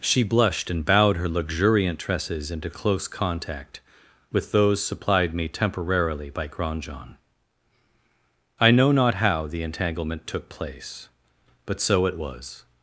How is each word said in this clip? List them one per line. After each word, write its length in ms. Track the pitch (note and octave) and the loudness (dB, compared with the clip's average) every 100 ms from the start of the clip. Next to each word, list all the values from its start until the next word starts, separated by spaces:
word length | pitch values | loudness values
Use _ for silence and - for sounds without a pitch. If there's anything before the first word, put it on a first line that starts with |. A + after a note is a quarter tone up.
She 200 | - B2+ | 0 0
blushed 480 | G#2 A2+ A2 - - | 4 4 4 2 -4
and 120 | E2+ | -2
bowed 340 | D2+ G2+ G#2+ F2+ | 4 6 6 2
her 120 | F2 | 0
luxuriant 720 | E2 D#2 D#2+ G2+ A2 F#2 D#2+ | -2 -4 2 4 4 2 -4
tresses 540 | - E2+ - E2 D2+ | -4 -4 -4 -6 -6
into 180 | E2 E2 | -6 -8
close 380 | - G#2+ F#2+ - | -4 -2 0 -4
contact 720 | - F#2+ E2+ - D2 C#2 - _ _ _ _ _ | -4 -4 -4 -6 -10 -12 -20 _ _ _ _ _
with 220 | G#2 - | -4 2
those 280 | G#2 G#2 G2+ | 2 4 2
supplied 540 | - - - F#2+ F2+ | -4 -6 2 2 2
me 140 | E2+ E2 | -2 -6
temporarily 840 | - G#2+ F2+ E2+ F#2 E2+ D2 C#2+ | -2 -2 -2 -2 0 0 -2 -8
by 160 | D#2 D2+ | -8 -8
Grandjean. 720 | - E2 D#2+ D#2 C#2 B1 A#1 _ _ _ _ _ _ _ _ _ _ _ _ _ _ | -6 -4 -4 -8 -12 -14 -20 _ _ _ _ _ _ _ _ _ _ _ _ _ _
I 100 | A#2 | 6
know 220 | A#2+ C3+ | 6 6
not 220 | C#3 B2 | 4 2
how 340 | F#2+ G#2+ D#2+ D#2 | 2 0 0 -4
the 140 | E2 | -4
entanglement 600 | E2 - F2 D#2+ D#2+ D#2+ | -6 -2 -2 -2 -4 -4
took 240 | - - - | -6 -8 -8
place 600 | - D2+ B1+ - - - _ _ _ _ _ - | -10 -10 -10 -16 -16 -20 _ _ _ _ _ -8
but 140 | G2 | -4
so 260 | - F#2+ F#2 | 2 2 2
it 100 | E2 | -2
was. 460 | D2 B1 B1 - _ _ | -8 -8 -14 -18 _ _